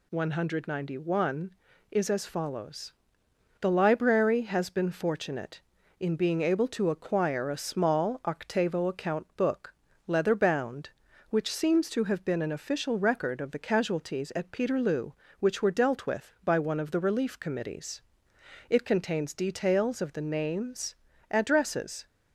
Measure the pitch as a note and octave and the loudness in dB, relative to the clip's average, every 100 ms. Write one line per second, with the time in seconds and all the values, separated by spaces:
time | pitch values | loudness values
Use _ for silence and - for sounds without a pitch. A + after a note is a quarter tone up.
0 | _ E3 D#3+ D3+ E3+ D#3+ D3+ C#3+ C#3 C3 | _ -2 -2 0 -2 -2 -4 -6 -6 -8
1 | D#3 G3 E3+ C#3 F#3 _ _ _ _ G#3+ | -2 0 0 -2 -8 _ _ _ _ -2
2 | F#3+ G3+ - F3 D#3 B2 G#2+ D3 - _ | 0 -2 -2 -4 -4 -6 -10 -14 -16 _
3 | _ _ _ _ _ _ F#3+ F3+ G3+ A#3 | _ _ _ _ _ _ 2 4 6 6
4 | B3 A3 A3 A#3 A3 G#3 F#3 - F3+ - | 4 4 4 2 0 -2 0 -2 -2 -2
5 | F3 D3+ - C3 - - _ _ _ _ | -2 -2 -6 -8 -8 -16 _ _ _ _
6 | F3+ D#3+ F3 E3 D#3+ F#3 B3+ - F#3 D3+ | -2 2 2 2 2 2 0 0 0 0
7 | - G3+ E3+ C3 C3+ C#3+ - - E3+ D#3 | 0 2 2 0 -2 -4 -6 0 2 4
8 | F#3 B3+ - D#3+ - G3 F3 F3 F3+ F3+ | 2 -2 -4 -6 -4 0 0 0 -2 -2
9 | F3+ D#3 - - F3+ - - _ _ _ | -4 -4 -6 0 0 0 -12 _ _ _
10 | - E3 E3 A3 F#3+ D3+ B2 C3+ - _ | -2 0 2 4 4 4 -2 -8 -14 _
11 | _ - _ A3 - - D#4+ E4 D#4+ A#3+ | _ -20 _ -2 -2 0 4 4 4 -2
12 | G#3 F#3+ F#3 F3 D#3 D3+ - C#4+ - A3 | 0 0 0 0 0 -4 -4 -4 -2 2
13 | G#3 B3 C3 B2+ C#3+ D3 - A3 A3 E3+ | 2 2 -4 -4 -6 -8 0 0 2 -2
14 | - C#3 C#3+ - F3 - B3 C4 A#3 C#3+ | -2 -6 -4 -6 -8 -4 -2 0 2 0
15 | A#2 - - _ G3 - G3+ F#3+ B3+ C4 | -2 -14 -20 _ 0 2 0 4 2 2
16 | - - - _ - E3 D3+ D#3 D3+ F3 | -2 -6 -8 _ 0 2 2 -2 -2 0
17 | F#3+ G#3+ C4 - E3 B2+ A2+ - - - | 0 0 -2 -6 -6 -6 -8 -10 -12 -14
18 | _ _ _ _ - - - A#3+ - G3 | _ _ _ _ -20 -20 0 0 2 0
19 | - D#3+ D3 - F#3 F#3+ G3 F#3+ A3+ B3 | 0 -4 -4 -2 -4 0 2 2 2 -2
20 | D#3+ D#3 D3+ D#3 D3+ F3 B3 B3+ - - | -6 -4 -4 -2 -2 -4 -6 -8 -10 -12
21 | _ _ _ A3 G#3+ D4+ - - - - | _ _ _ 0 4 2 2 -4 -8 -12
22 | - _ _ | -16 _ _